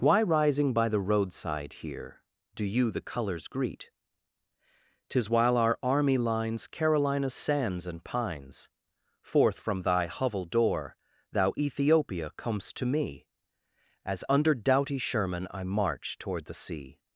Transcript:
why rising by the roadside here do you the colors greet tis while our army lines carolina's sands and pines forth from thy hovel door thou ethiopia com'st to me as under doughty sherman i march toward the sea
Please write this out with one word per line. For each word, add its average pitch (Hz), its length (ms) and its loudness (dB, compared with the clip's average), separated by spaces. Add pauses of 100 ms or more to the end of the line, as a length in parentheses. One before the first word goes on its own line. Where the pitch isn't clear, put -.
why 170 220 4
rising 151 500 2
by 113 160 2
the 107 100 2
roadside 92 840 -2
here 67 380 -10 (320)
do 107 100 -2
you 113 240 2
the 95 160 -4
colors 98 420 -4
greet - 440 -4 (1160)
tis 110 200 0
while 117 280 4
our 117 260 2
army 135 340 2
lines 113 480 -2
carolina's 143 680 0
sands 107 500 0
and 85 180 -6
pines 80 640 -6 (540)
forth 123 380 4
from 95 240 -2
thy 90 240 2
hovel 104 380 -2
door 90 500 0 (360)
thou 98 240 4
ethiopia 139 800 0
com'st - 420 -4
to 120 100 -2
me 123 400 -4 (760)
as 98 240 -4
under 147 280 4
doughty 135 420 0
sherman 92 540 -2
i 95 120 -6
march 92 540 -2
toward 87 280 -6
the - 140 -6
sea 71 420 -6 (140)